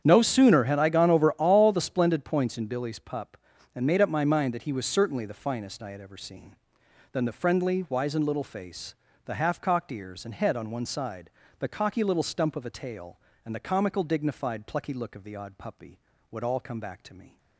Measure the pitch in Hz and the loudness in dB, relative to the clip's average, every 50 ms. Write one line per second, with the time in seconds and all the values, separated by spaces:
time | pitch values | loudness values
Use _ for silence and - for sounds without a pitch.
0 | _ 151 170 226 226 - - 262 269 247 180 139 113 123 147 143 151 160 156 160 | _ 8 8 8 6 4 4 6 8 8 8 6 6 2 2 2 2 2 4 4
1 | 170 175 170 160 151 156 - - 156 175 190 208 214 214 202 190 - - _ 185 | 6 6 6 6 4 2 2 2 4 4 6 6 6 6 4 0 -4 -2 _ 2
2 | 175 170 170 147 - - - 147 131 117 - 120 110 104 120 123 123 117 110 - | 2 2 2 0 -2 -2 0 0 0 0 -2 -6 -6 -6 -6 -6 -6 -8 -10 -12
3 | _ - - 113 104 _ - _ _ _ _ _ - _ _ 127 123 139 170 190 | _ -10 -10 -10 -10 _ -18 _ _ _ _ _ -20 _ _ -2 0 2 4 4
4 | 202 190 156 151 143 147 151 151 143 131 117 117 - 151 139 131 117 - - 196 | 4 2 2 0 2 2 2 2 0 -2 -4 -6 -6 -4 -4 -4 -4 -2 2 2
5 | 202 175 147 127 113 101 - - - 143 131 113 104 98 - - 113 101 101 101 | 0 2 0 -6 -8 -8 -12 -8 -6 -6 -4 -4 -8 -10 -12 -12 -12 -12 -12 -12
6 | 98 98 98 95 - - 98 90 - - - _ _ _ _ _ _ _ _ _ | -14 -16 -16 -16 -16 -16 -16 -18 -20 -20 -20 _ _ _ _ _ _ _ _ _
7 | _ _ _ 135 123 120 113 - - 175 180 185 180 185 185 185 185 - 131 127 | _ _ _ -2 -2 -2 -2 0 2 2 2 4 2 0 -2 -2 -4 -2 -2 -2
8 | 139 147 143 160 151 147 147 147 131 - - 104 92 90 87 - - - - _ | -2 -2 -2 0 0 0 -2 -2 -6 -6 -10 -12 -12 -12 -14 -14 -16 -16 -18 _
9 | _ _ _ _ _ - 107 98 156 170 175 - - 190 175 170 - - 135 104 | _ _ _ _ _ -8 -4 -2 -2 -2 -2 -2 0 0 0 0 0 -4 -10 -10
10 | 95 92 92 90 - 113 104 - 208 190 135 120 110 107 113 120 123 - - 151 | -10 -10 -14 -12 -12 -12 -6 -2 0 0 0 -2 -4 -6 -6 -6 -6 -6 -6 -6
11 | 135 117 95 90 85 - _ _ _ _ _ _ - 127 - - 214 208 - 233 | -6 -6 -8 -12 -16 -20 _ _ _ _ _ _ -8 -8 -4 -2 -2 -2 0 0
12 | 214 196 185 165 151 - - - 160 156 - 147 120 120 - - - 127 113 95 | 0 0 0 0 -2 -2 -2 -2 -2 0 -2 -4 -10 -10 -12 -10 -10 -10 -10 -10
13 | 87 87 98 _ _ _ _ _ _ 113 110 110 - - 185 190 208 196 - 208 | -12 -16 -18 _ _ _ _ _ _ -10 -10 -8 -4 -2 0 2 2 2 0 -2
14 | 170 147 165 151 147 147 - - - 123 113 107 107 - - 147 - - 135 123 | -2 0 -2 -2 0 -4 -4 -4 -6 -6 -6 -6 -10 -6 -6 -6 -6 -6 -6 -6
15 | 117 107 - 104 95 104 104 101 101 101 95 - - 117 - _ - - - _ | -8 -8 -10 -14 -14 -12 -12 -10 -12 -12 -14 -14 -14 -14 -14 _ -20 -20 -20 _
16 | _ _ _ _ _ _ - 113 120 120 127 127 _ - 123 113 107 98 90 - | _ _ _ _ _ _ -8 -4 -4 -2 -2 -4 _ -6 -8 -8 -8 -10 -12 -14
17 | _ - 92 92 90 92 _ _ _ _ _ | _ -20 -20 -20 -20 -20 _ _ _ _ _